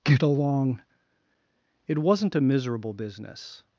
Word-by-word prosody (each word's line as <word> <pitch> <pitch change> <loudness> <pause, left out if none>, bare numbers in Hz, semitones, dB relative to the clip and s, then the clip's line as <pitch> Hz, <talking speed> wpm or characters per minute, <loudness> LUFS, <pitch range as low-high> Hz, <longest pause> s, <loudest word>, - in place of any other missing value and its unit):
get 140 -4 +5
along! 140 -4 +1 1.1
It 155 0 -2
wasn't 200 +3 +2
a - - +3
miserable 125 -5 -1
business. 105 0 -13
135 Hz, 110 wpm, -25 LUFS, 115-150 Hz, 1.1 s, get